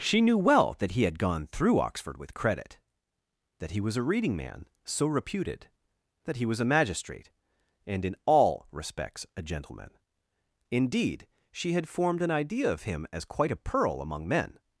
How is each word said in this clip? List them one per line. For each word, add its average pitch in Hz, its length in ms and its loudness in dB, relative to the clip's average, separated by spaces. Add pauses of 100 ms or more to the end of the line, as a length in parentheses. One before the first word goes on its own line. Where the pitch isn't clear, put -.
She - 180 2
knew 226 200 6
well 208 400 6
that 92 140 -2
he 120 100 2
had 82 160 0
gone 82 260 0
through 180 340 2
Oxford - 380 -6
with 69 160 -14
credit, - 460 -4 (800)
that 80 120 -8
he 104 80 -2
was 107 160 -2
a 123 60 0
reading 170 340 0
man, 67 300 -8 (180)
so - 220 0
reputed, 156 640 -2 (580)
that - 120 -4
he 120 80 0
was 113 140 0
a 120 60 2
magistrate, 123 640 0 (560)
and 98 180 -2
in 92 120 -2 (100)
all 127 460 4
respects - 560 -10 (100)
a 92 60 -8
gentleman. 71 480 -8 (800)
Indeed, 127 560 0 (240)
she 170 220 -4
had 170 140 0
formed 175 360 0
an 170 80 0
idea 156 400 0
of 82 100 -4
him 80 320 -4
as 82 120 -8
quite - 260 0
a - 100 -4
pearl 104 400 0
among 78 260 -6
men. 135 300 -2 (240)